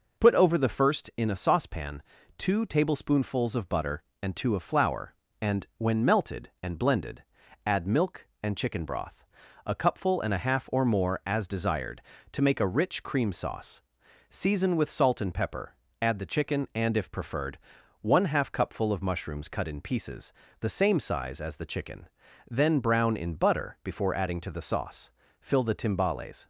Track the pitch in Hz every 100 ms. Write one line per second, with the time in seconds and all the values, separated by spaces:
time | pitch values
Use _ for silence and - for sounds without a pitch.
0 | _ _ 160 - 185 165 131 - 139 147
1 | - - 110 95 - 165 - 85 73 73
2 | - - _ - - 208 226 151 151 147
3 | - 143 127 131 120 117 92 85 73 73
4 | _ _ 98 87 127 101 - 151 107 58
5 | 50 _ _ _ 104 101 - _ 113 110
6 | 127 208 - 60 - _ 87 82 131 120
7 | 58 57 _ _ - - 107 101 87 131
8 | 180 - - _ 107 101 123 90 76 62
9 | 50 - _ - - - - - 175 -
10 | 190 185 110 95 131 135 - 131 127 104
11 | 90 92 95 107 98 95 90 76 58 57
12 | - - - - 139 139 98 107 185 -
13 | - 135 110 90 71 - - - _ _
14 | _ - _ - 196 202 185 170 151 -
15 | 135 123 98 - 92 64 50 _ _ _
16 | 113 104 95 - 147 143 139 113 113 107
17 | - - - 76 69 - - - _ _
18 | 107 147 160 147 139 - - - 110 95
19 | 95 87 - 76 73 - 80 73 - 120
20 | - 58 - _ - _ 110 - 202 180
21 | - 78 65 73 80 - 82 92 - 50
22 | - _ - - - 117 156 151 117 113
23 | 117 107 85 80 101 78 - - - -
24 | 98 - 90 87 92 80 - 90 55 -
25 | - _ _ _ - 135 113 104 110 95
26 | 90 67 55 -